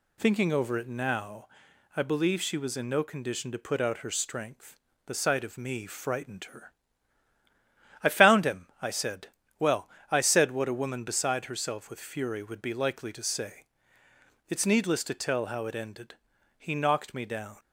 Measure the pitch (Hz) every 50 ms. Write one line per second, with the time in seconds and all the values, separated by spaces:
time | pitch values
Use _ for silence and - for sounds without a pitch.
0 | _ _ _ - - 226 208 214 202 170 156 143 123 117 120 117 117 127 120 120
1 | 127 131 123 107 101 104 107 107 - _ - - - - _ _ _ _ - 151
2 | 139 135 156 147 160 180 190 180 - - - 151 139 131 123 135 120 120 131 151
3 | 151 - - 143 123 123 117 - - 127 117 117 _ - 147 131 123 117 113 -
4 | - 117 - - - - - 123 107 113 127 _ - - - _ _ _ _ _
5 | _ - 123 - - 156 139 131 120 107 - - 120 131 131 117 104 98 - -
6 | - 135 123 131 - - 104 95 - - - 117 - - _ _ _ _ _ _
7 | _ _ _ _ _ _ _ _ _ _ _ _ _ _ _ _ _ - - -
8 | - 151 - - 196 196 226 214 165 143 104 92 87 _ _ _ - 113 - -
9 | - 120 101 92 - - _ _ _ _ _ _ 156 151 131 101 - _ - -
10 | - _ 156 143 - - - 180 151 127 127 131 135 127 123 123 135 135 127 123
11 | 117 117 110 - - 135 127 127 - - 123 - - - 113 107 - - 110 -
12 | - - - 147 135 120 110 104 104 107 113 104 - 123 113 120 135 135 131 -
13 | - 113 104 - 113 - - - 110 101 - - - _ _ _ _ _ _ _
14 | _ _ _ _ - _ _ _ _ _ 170 - - 196 208 233 190 180 160 -
15 | - - 131 - - - 135 123 113 101 117 120 113 113 110 117 110 110 104 -
16 | 117 _ - _ _ _ _ _ _ _ _ _ - 165 151 147 147 147 147 147
17 | - - - 131 120 107 117 110 107 104 107 - _ _